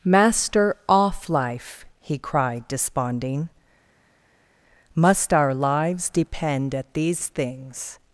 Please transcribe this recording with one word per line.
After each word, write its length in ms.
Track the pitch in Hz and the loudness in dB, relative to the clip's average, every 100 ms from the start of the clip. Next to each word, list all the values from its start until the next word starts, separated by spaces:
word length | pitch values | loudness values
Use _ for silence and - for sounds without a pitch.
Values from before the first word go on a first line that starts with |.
"Master 720 | 185 190 220 220 - 214 202 - - | 4 6 6 2 0 2 2 0 2
off 400 | 196 202 - - | 4 4 -2 -2
Life!" 560 | 156 123 120 - - - _ | 0 0 -6 -12 -18 -20 _
he 180 | - 143 | -8 -6
cried, 460 | - 151 127 120 117 | -2 0 0 -4 -6
desponding, 840 | 135 - - 123 123 131 139 165 _ _ _ _ _ _ _ _ _ _ _ _ _ _ | -6 -4 -2 -2 -4 -4 -4 -6 _ _ _ _ _ _ _ _ _ _ _ _ _ _
"Must 380 | - 170 196 - | 2 4 4 2
our 220 | 165 139 | 2 2
lives 560 | 131 139 147 165 180 - | 0 0 0 -2 -4 -2
depend 640 | 175 151 - 156 139 139 | -2 -2 -4 -4 -2 -4
at 180 | 135 - | -6 -6
these 360 | 156 160 170 - | -4 -2 -2 -6
things?" 720 | - 127 127 131 123 - - _ | -6 -6 -8 -14 -14 -14 -16 _